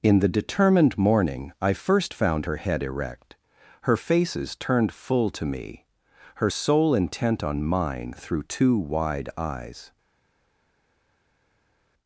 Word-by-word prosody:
In 105 -2 +7
the 100 - +4
determined 165 - +4
morning, 95 - +2
I 95 +1 +2
first 190 - +1
found 80 -2 0
Her - - -3
head - - -3
erect, 65 -2 -7 0.5
her - - +3
faces 170 +1 -1
turned 120 -5 +1
full 120 -4 0
to - - -7
me, 70 -3 -8 0.5
Her - - +1
soul 150 +1 +3
intent 115 +2 0
on 75 0 -3
mine 75 -8 -2
through 75 - -5
two 125 - +2
wide 80 -5 -3
eyes. 65 -7 -8
95 Hz, 125 wpm, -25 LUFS, -, 0.5 s, In